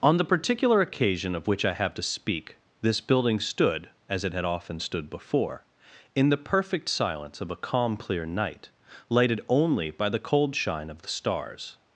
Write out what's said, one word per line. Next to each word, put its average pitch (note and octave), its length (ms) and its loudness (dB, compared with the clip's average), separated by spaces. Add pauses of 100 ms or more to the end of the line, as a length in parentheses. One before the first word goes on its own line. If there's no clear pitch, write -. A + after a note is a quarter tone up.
On D#3 140 6
the F3 80 2
particular A3+ 560 2
occasion F#2+ 540 0
of E2 120 -4
which G2+ 160 2
I F#2+ 100 2
have F#2 200 -2
to - 80 -8
speak - 560 -6 (240)
this A2 200 0
building A#2+ 380 2
stood, E2+ 500 -2 (200)
as F#2+ 140 -2
it F#2 100 -2
had F2 120 -2
often F2 340 -4
stood D#2 300 -6
before, E2+ 560 -2 (500)
in C3+ 140 4
the C#3+ 80 4
perfect F#3 520 -2
silence D2+ 500 -4
of F2+ 120 -6
a F2 40 -4
calm A#2+ 420 0
clear F2 280 -4
night, E2+ 460 -4 (380)
lighted A#2+ 380 4
only B2+ 440 2
by G#2 180 -2
the G#2+ 100 -2
cold C#3+ 360 2
shine D#2 340 -4
of D#2 140 -14
the - 40 -14
stars. - 680 -6 (180)